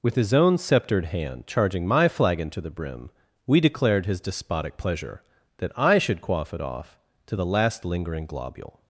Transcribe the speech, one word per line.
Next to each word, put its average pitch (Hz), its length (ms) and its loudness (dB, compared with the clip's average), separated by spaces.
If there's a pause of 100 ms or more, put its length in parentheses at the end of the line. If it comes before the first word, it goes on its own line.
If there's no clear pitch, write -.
With 120 120 0
his 110 180 2
own 175 240 6
sceptered 110 480 2
hand 76 400 -6
charging 92 400 0
my 143 220 4
flagon 87 440 2
to 95 100 -8
the 80 100 -8
brim, 65 400 -10 (340)
we 143 140 4
declared 113 480 2
his 95 120 0
despotic 80 600 -6
pleasure, 78 440 -6 (360)
that - 180 -6
I 170 220 4
should 101 240 -2
quaff 82 320 -4
it 82 80 -8
off 67 360 -10 (280)
to 110 100 -6
the 92 120 -2
last 107 380 0
lingering 85 420 -4
globule. 65 540 -12 (160)